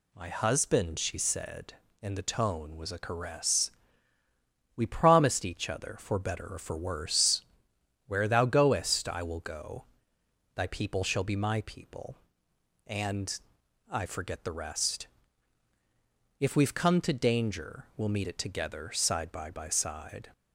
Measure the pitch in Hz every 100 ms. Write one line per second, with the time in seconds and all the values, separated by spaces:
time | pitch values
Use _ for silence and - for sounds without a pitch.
0 | _ - 87 - 110 139 - 143 87 80
1 | - 82 - - 85 82 85 - _ _
2 | 101 101 - - 110 82 78 80 80 85
3 | - 85 85 80 - - - - _ _
4 | _ _ _ _ _ _ _ - 117 -
5 | 165 165 139 - 92 85 - - 95 -
6 | - 101 92 85 87 95 - 80 90 80
7 | 80 - - - _ _ _ _ _ _
8 | - 98 104 117 123 143 143 98 - -
9 | - 85 87 82 - 78 76 - - _
10 | _ _ _ _ _ - 92 - 104 95
11 | 95 101 95 101 104 110 - - - -
12 | - - _ _ _ _ _ _ - 101
13 | 104 101 95 - _ _ _ _ _ 123
14 | 90 - 92 85 - 80 76 76 - -
15 | - _ _ _ _ _ _ _ _ _
16 | _ _ _ _ 135 147 143 - 175 175
17 | - 135 123 117 113 90 - 131 - -
18 | 107 104 95 - 104 92 80 76 78 -
19 | - 85 80 85 78 80 78 - 80 76
20 | 90 101 - _ _